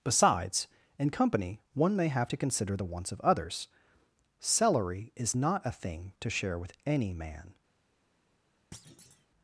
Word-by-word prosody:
Besides, - - +5 0.3
in 145 +1 +1
company 110 - 0
one 160 +8 +3
may 175 -4 +2
have 120 -5 0
to 150 - -4
consider 110 -8 0
the 100 -1 -4
wants 90 +1 -7
of - - -9
others. - - +1 0.7
Celery 95 +6 +3
is 120 -2 0
not 155 +9 0
a 125 - -1
thing 95 -2 -10
to 120 - -4
share 95 -5 -2
with 85 0 -11
any 135 -10 0
man. 80 +3 -12
110 Hz, 140 wpm, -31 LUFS, 90-140 Hz, 0.7 s, Besides